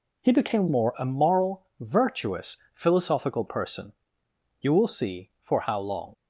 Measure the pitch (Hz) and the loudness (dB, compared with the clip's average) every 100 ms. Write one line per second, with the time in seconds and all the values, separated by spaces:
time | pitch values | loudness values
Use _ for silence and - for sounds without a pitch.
0 | _ _ - 254 - 220 180 131 113 - | _ _ 2 2 2 0 2 2 0 0
1 | 131 135 156 185 185 190 _ _ 113 165 | -6 0 2 4 0 -4 _ _ 0 2
2 | 254 - 110 90 - - _ _ 170 175 | 2 -2 -4 -4 -6 -8 _ _ 2 2
3 | - 143 - 117 104 113 92 - 98 _ | 2 -2 0 -4 -4 -4 -6 -8 -10 _
4 | _ _ _ _ _ _ 135 160 233 - | _ _ _ _ _ _ 2 2 2 -2
5 | 107 90 95 _ - 131 - 107 101 95 | -4 -6 -14 _ -4 -2 -2 -4 -4 -6
6 | 92 - | -8 -20